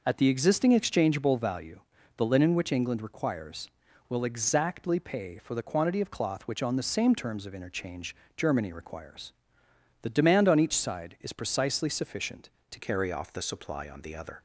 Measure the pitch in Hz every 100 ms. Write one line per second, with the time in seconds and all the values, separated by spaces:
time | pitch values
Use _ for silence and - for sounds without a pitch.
0 | - - 135 131 160 208 254 240 - 170
1 | 160 147 139 127 113 87 80 87 _ _
2 | _ - 113 131 156 170 170 131 123 113
3 | 107 - 131 90 76 - - _ _ _
4 | _ 123 120 120 - 151 165 - 175 175
5 | - 127 95 85 - 117 - 151 165 196
6 | 196 - 107 95 - 110 123 131 127 -
7 | 240 233 120 104 98 95 90 - 92 87
8 | 82 - _ - 160 131 101 82 - 82
9 | 76 - - _ _ _ _ _ _ _
10 | 117 113 160 190 196 151 160 - - 90
11 | 85 - 120 - 113 - 135 - 151 -
12 | - 101 - - - _ _ - - 98
13 | 92 78 - - - 101 - 71 73 71
14 | 78 78 80 -